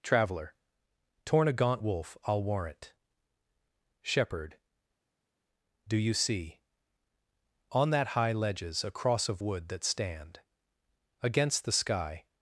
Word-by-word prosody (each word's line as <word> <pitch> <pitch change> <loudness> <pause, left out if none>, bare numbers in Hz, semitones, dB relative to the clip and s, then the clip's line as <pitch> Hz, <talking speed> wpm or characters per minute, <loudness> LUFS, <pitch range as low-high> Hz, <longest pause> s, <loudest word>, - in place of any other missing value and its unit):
Traveler. 110 -8 +2 0.7
Torn 155 0 +5
a 150 - +3
gaunt 125 -2 +2
wolf, 100 -7 -4
I'll 105 -1 +1
warrant. 100 -6 -5 1.1
Shepherd. 75 -1 -1 1.3
Do 110 0 +1
you 110 +1 +2
see 90 -7 0 1.1
On 140 +4 +3
that 140 -3 +3
high 115 -1 +2
ledges 95 -6 -2
a 105 - -6
cross 120 0 +1
of 105 -3 -4
wood 95 -5 -4
that 95 -3 -8
stand 85 -7 -3 0.8
Against 145 +4 +2
the - - -3
sky? 75 +2 +1
105 Hz, 115 wpm, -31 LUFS, 85-120 Hz, 1.3 s, Torn